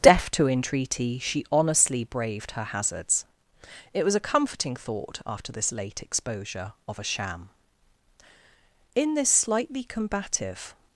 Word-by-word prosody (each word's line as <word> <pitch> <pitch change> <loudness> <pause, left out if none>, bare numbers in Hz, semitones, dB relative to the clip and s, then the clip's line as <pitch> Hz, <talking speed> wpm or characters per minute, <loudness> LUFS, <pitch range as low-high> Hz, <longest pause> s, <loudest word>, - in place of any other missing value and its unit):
Deaf 180 0 +9
to 155 -4 +4
entreaty, 130 -1 -1
she 145 +4 -2
honestly 150 -5 +5
braved 115 -2 -6
her 115 - -6
hazards. 100 0 +1 0.7
It - - +1
was 200 - +3
a 210 - 0
comforting 275 - 0
thought 110 -5 -8
after - - -8
this 110 0 0
late 105 -3 -8
exposure 100 -3 -5
of 105 - -9
a 100 - -10
sham. 95 -3 -4 1.4
In 300 +5 +2
this 285 -4 +3
slightly 250 +4 +4
combative 200 - -4
125 Hz, 130 wpm, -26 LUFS, -, 1.4 s, Deaf